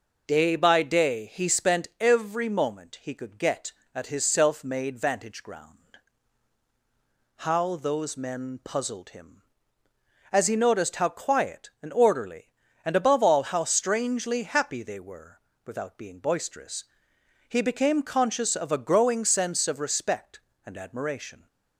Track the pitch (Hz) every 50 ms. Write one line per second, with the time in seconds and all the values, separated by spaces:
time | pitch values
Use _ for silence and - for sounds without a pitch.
0 | _ _ _ _ _ - 147 151 160 170 165 156 160 170 170 165 156 135 160 170
1 | 160 143 123 110 107 101 - - 180 175 - - - 185 175 175 165 - _ _
2 | 226 240 240 233 220 208 202 233 233 226 208 185 147 120 104 98 87 85 - -
3 | _ 156 135 - 127 104 101 104 170 165 120 - - - _ _ _ _ _ 131
4 | 127 - 147 143 - - - 165 156 151 151 - - 131 131 131 131 135 131 117
5 | 151 143 131 104 113 110 - - _ - 92 78 76 78 85 _ _ _ - -
6 | _ _ _ _ _ _ _ _ _ _ _ _ _ _ _ _ _ _ _ _
7 | _ _ _ _ _ _ _ _ - 160 165 170 175 185 180 160 135 143 147 156
8 | 156 147 - 135 131 127 127 127 131 131 131 123 _ - - 143 123 120 110 95
9 | 90 - - 95 82 85 - _ _ _ _ _ _ _ _ _ _ _ _ _
10 | _ _ _ _ _ - - 196 185 190 220 220 226 240 226 190 175 - - -
11 | 180 165 - - - - 269 269 175 95 - - - - _ _ - 156 - 240
12 | 240 220 170 135 107 92 85 82 - _ _ _ _ _ _ _ _ 160 165 185
13 | 180 262 277 254 226 180 156 143 135 - 185 175 160 - - - - 185 208 226
14 | 247 247 247 240 - 233 240 247 214 - - 294 285 - - 120 107 101 101 98
15 | 90 98 95 80 78 85 - _ _ _ _ _ _ - 113 113 95 92 _ -
16 | 113 98 90 92 90 143 175 160 - - - - 67 - - - - _ _ _
17 | _ _ _ _ _ _ _ _ _ _ - 240 220 254 240 - 262 285 302 302
18 | 269 - - 262 254 233 - - 233 - - - 170 151 156 135 117 - 165 208
19 | 233 247 240 226 220 - - 196 180 175 170 - - - 147 139 147 139 - -
20 | - - 175 - _ _ - - _ _ _ _ _ 104 95 92 95 95 - 120
21 | 139 151 143 120 - - - 107 _ _ _ _ _ _ _